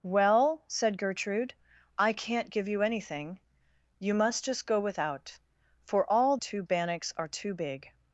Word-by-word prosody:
"Well", 210 +11 +5
said 220 -4 +1
Gertrude, 205 +5 -2 0.4
"I 205 +3 +5
can't 230 +1 -3
give 210 -2 -2
you 205 0 -1
anything; 185 -6 -2 0.6
you 205 +1 0
must 220 +2 +2
just 255 -2 -3
go 215 -2 +2
without, 155 -9 -4 0.5
for 200 -1 +1
all 260 +6 +5
too 205 -5 -5
bannocks 170 -1 -1
are 165 0 -3
too 200 +7 -6
big." 140 -5 -7
205 Hz, 150 wpm, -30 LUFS, 180-225 Hz, 0.6 s, Well